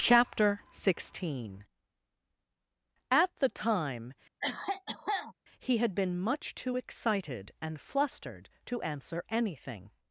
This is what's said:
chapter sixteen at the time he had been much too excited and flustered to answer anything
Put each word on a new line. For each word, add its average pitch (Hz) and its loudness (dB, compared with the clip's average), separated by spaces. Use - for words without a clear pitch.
chapter 226 4
sixteen 123 -2
at 311 6
the 262 2
time 139 0
he 240 2
had 220 2
been 180 0
much 208 -2
too 254 -2
excited 190 -4
and 156 -6
flustered 127 -2
to - -2
answer 160 -4
anything 143 -2